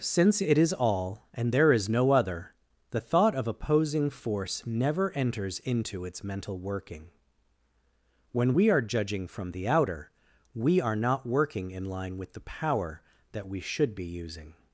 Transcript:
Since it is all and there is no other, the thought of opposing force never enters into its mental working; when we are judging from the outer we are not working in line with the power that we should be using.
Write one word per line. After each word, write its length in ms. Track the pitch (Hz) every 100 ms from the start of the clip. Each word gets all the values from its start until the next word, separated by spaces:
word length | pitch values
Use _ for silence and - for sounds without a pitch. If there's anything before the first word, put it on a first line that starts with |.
Since 380 | - 175 185 208
it 160 | 170 151
is 160 | 160
all 540 | 180 120 95 92 104 _
and 200 | - 120
there 200 | 123 156
is 160 | 120 98
no 220 | 113 131
other, 460 | 135 92 87 - _ _ _ _
the 100 | 117
thought 360 | - 165 220
of 120 | 139 113
opposing 600 | 110 - 151 156 151 147
force 540 | 131 117 104 92 -
never 460 | 120 113 131 156 190
enters 480 | - 127 117 95 90
into 460 | - 120 110 95
its 180 | 90 -
mental 340 | 101 98 101 92
working; 540 | 95 98 - 78 80 _ _ _ _ _ _ _ _ _ _ _ _
when 240 | 120 123
we 160 | 131 220
are 100 | 170
judging 480 | 110 117 101 101 90
from 240 | - 90
the 160 | 90 98
outer 440 | 160 117 80 - _ _ _ _
we 240 | 117 127 180
are 160 | 120
not 300 | 107 120 135
working 460 | 123 131 151 101 92
in 120 | 92
line 340 | 95 92 95 92
with 140 | 90
the 80 | 90
power 600 | - - 160 123 85 76 _ _ _
that 160 | 107 95
we 100 | 95
should 340 | - - 143
be 120 | 101
using. 480 | 87 87 85 82 78 - _